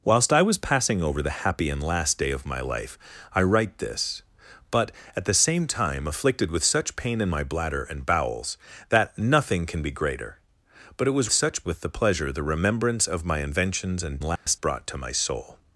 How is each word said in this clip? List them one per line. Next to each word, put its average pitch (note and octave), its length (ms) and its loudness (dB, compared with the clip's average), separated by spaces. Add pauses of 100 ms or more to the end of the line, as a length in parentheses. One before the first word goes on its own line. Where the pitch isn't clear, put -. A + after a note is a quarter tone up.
"Whilst A#2 300 6
I D3+ 80 8
was G3 160 4
passing B2 460 0
over D2 180 0
the C#2+ 220 -4
happy F2 260 0
and C#2+ 120 -2
last D#2+ 360 0
day D2 140 0
of C2 140 -4
my C2 140 -4
life, A#1+ 380 -6 (360)
I F#2 100 4
write G#2 340 4
this, - 460 -6 (480)
but, A#2 200 2 (240)
at G2 100 -4
the G2+ 80 2
same E3 340 2
time, C#2+ 400 -2
afflicted G2 420 0
with D#2+ 140 0
such - 320 0
pain A#2 260 -2
in G2 80 0
my D2+ 160 -2
bladder D2 400 -4
and C#2 220 -10
bowels A#1+ 520 -2 (340)
that A2 280 2
nothing A2 480 2
can D#2+ 160 -4
be D2 80 -2
greater, C2 480 -4 (580)
but B2+ 120 2
it C#3 80 2
was A#2+ 140 2
such - 340 0
with F2 140 -4
the - 80 -6
pleasure E2 420 0
the D2 140 -4
remembrance A2 640 2
of E2 160 -4
my D#2 160 0
inventions F2+ 640 -2
and C#2+ 180 -6
last - 360 -2
brought C#2+ 320 -2
to - 120 -8
my B1 140 -8
soul. - 460 -4 (160)